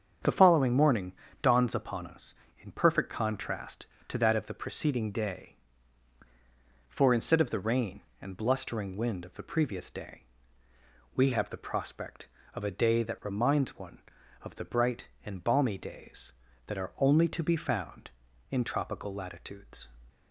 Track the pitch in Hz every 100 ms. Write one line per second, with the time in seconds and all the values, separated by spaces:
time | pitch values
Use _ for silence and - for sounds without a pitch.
0 | _ _ - - 190 160 131 127 151 113
1 | 92 - - - - 123 120 107 - 92
2 | 87 87 - - _ _ 101 - 165 156
3 | - - 110 107 - 92 - - - _
4 | - 117 113 110 - - - - 156 127
5 | 110 107 107 87 - _ _ _ _ _
6 | _ _ - - _ _ _ _ _ -
7 | 135 120 - 160 143 104 101 131 104 -
8 | _ _ 101 95 110 131 - 113 98 95
9 | 117 95 87 - - 165 143 92 - -
10 | 82 - _ _ _ _ _ - - -
11 | _ - 135 113 101 110 - 104 - -
12 | 95 - - _ - - 104 90 113 117
13 | 107 98 104 101 123 147 127 - 90 -
14 | - - - - 98 - 87 120 123 117
15 | - _ - 98 117 135 127 95 90 73
16 | - - - _ _ _ - 98 95 -
17 | 135 151 165 165 160 165 - 107 82 -
18 | - _ _ - _ 131 117 107 92 101
19 | 104 98 92 90 - 101 - - - -
20 | - _ _